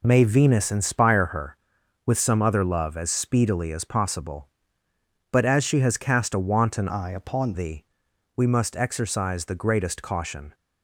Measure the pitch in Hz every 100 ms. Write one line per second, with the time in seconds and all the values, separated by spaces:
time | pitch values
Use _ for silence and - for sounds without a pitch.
0 | 117 123 113 120 143 113 - 104 98 -
1 | 113 107 90 80 71 - _ _ _ _
2 | - 113 - 110 107 104 90 85 78 80
3 | 85 - - 123 113 90 82 80 - 113
4 | 98 - 73 71 71 _ _ _ _ _
5 | _ _ _ 127 120 143 135 151 127 -
6 | - 123 113 101 92 107 113 - 95 101
7 | 92 92 - 131 131 90 85 76 _ _
8 | _ _ _ - 123 123 113 - 123 -
9 | 113 110 92 90 - 90 110 110 87 -
10 | - 87 82 71 73 _ _ _